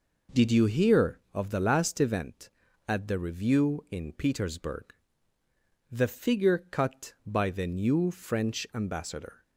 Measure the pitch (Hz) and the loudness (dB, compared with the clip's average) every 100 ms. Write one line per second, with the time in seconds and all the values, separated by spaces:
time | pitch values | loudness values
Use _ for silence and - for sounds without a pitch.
0 | _ _ _ 123 113 117 110 120 214 190 | _ _ _ 2 4 6 4 4 4 4
1 | 85 - _ 101 98 101 98 147 170 - | 4 -2 _ -8 -4 -2 2 2 0 0
2 | 135 101 69 _ - _ _ _ - 104 | 0 0 -6 _ -20 _ _ _ -6 -6
3 | 101 98 87 87 110 139 147 147 _ 95 | -2 -4 -4 -4 2 2 2 -2 _ -8
4 | 78 - 139 131 92 82 78 65 - _ | -8 -4 -2 -2 -4 -4 -8 -10 -14 _
5 | _ _ _ _ _ _ _ _ _ 120 | _ _ _ _ _ _ _ _ _ -2
6 | 123 - - 233 190 175 - - 131 _ | -2 0 0 2 4 2 -2 -2 -2 _
7 | - _ - 104 101 92 90 90 107 151 | -20 _ -4 0 0 0 -4 0 2 2
8 | 180 175 - 113 113 110 - 120 98 85 | 0 -4 -4 -2 0 -4 -8 -6 -4 -4
9 | 80 78 - - _ | -8 -10 -12 -18 _